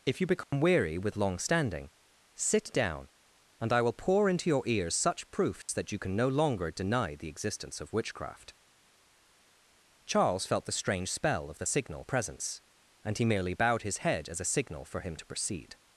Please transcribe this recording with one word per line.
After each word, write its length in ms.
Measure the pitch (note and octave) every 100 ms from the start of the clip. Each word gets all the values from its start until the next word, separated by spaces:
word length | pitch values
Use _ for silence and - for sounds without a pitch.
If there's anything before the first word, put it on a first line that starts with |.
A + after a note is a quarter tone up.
If 160 | - -
you 60 |
become 360 | F3+ - - C#3
weary 360 | E3+ F3 E2+ E2+
with 200 | G2+ G2+
long 200 | G2 F2+
standing, 540 | - E3+ C3+ D#2 C#2 _ _ _ _
sit 400 | - - G#3+ -
down, 360 | - G#2 C#2+ C2+ _ _ _ _ _
and 120 | A2+
I 120 | A#2+
will 100 | A#2
pour 360 | - - F#3+ G3+
into 200 | F3+ F3+
your 180 | C#3 A#2
ears 280 | A2 E2+
such 340 | - E3+ - -
proofs 440 | - D#3+ - -
that 180 | - F2
you 80 | G#2
can 160 | F#2+
no 120 | G2 C3
longer 440 | C3+ D#3 G#2+ E2
deny 440 | - F#2+ B2 F#2+
the 120 | D2 D#2+
existence 520 | D2 G#2 - C2+ -
of 140 | D2+
witchcraft." 640 | G#2+ - - C#2 - - - _ _ _ _ _ _ _ _ _ _ _ _ _ _ -
Charles 400 | G#3 D3+ F#2 -
felt 180 | G#2
the 60 | -
strange 400 | - - F#2+ F#2
spell 400 | - D#3+ G2+ D2
of 80 | D#2+
the 80 | F2+
signal 360 | D3 - C#2+
presence, 640 | - C3 A2 C2 - - _ _ _ _
and 140 | G#2+ G#2
he 60 |
merely 280 | A2+ G2+ F2+
bowed 300 | F2+ A#2 A2+
his 160 | G#2 -
head 320 | E3+ G#2 D2+
as 100 | E2+
a 80 | F2+
signal 360 | - - D2+
for 160 | C2+ F2+
him 140 | F2+
to 120 | D#2 -
proceed. 500 | - - F#2 G#1+ - _